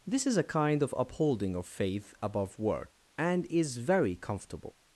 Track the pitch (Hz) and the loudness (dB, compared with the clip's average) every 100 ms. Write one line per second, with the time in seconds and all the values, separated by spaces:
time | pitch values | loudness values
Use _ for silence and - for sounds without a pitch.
0 | - 262 277 208 - 160 151 147 139 - | 0 0 2 2 2 2 2 4 2 0
1 | 123 - 151 113 98 90 90 - 98 101 | -4 2 2 2 0 -2 -6 -2 0 0
2 | - - 104 104 95 - 107 76 - _ | -6 -8 -4 -2 -4 -2 -2 -2 -6 _
3 | _ - 165 180 - 165 156 120 120 190 | _ -2 0 0 0 0 0 -2 2 2
4 | 117 90 - 101 - 78 - - _ | 2 0 -4 -6 -6 -12 -12 -16 _